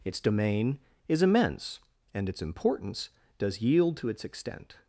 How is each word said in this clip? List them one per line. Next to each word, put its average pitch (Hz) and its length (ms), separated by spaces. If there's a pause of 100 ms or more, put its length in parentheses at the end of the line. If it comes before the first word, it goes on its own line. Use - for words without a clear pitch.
Its 92 160
domain 107 600 (280)
is 160 140
immense, 185 580 (340)
and 98 140
its 95 140
importance - 680 (280)
does 107 240
yield 160 360
to 92 120
its - 140
extent. - 540 (120)